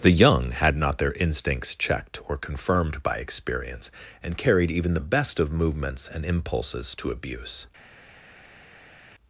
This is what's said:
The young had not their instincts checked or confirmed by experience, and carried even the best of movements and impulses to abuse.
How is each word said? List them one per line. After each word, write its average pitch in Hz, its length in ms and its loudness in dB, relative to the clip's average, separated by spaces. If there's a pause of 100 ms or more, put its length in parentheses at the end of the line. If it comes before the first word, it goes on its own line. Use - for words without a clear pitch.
The 90 100 8
young 85 380 8
had 73 260 2
not 71 220 0
their 71 160 -2
instincts 76 640 -2
checked - 520 -4
or 73 80 -4
confirmed 78 680 -2
by 57 140 -2
experience, 62 760 -6 (320)
and 85 120 -6
carried 90 360 2
even 87 240 0
the 73 120 -4
best 139 320 0
of 76 120 0
movements 76 560 -2
and - 180 -8
impulses 76 720 -2
to - 160 -4
abuse. - 560 -6 (1600)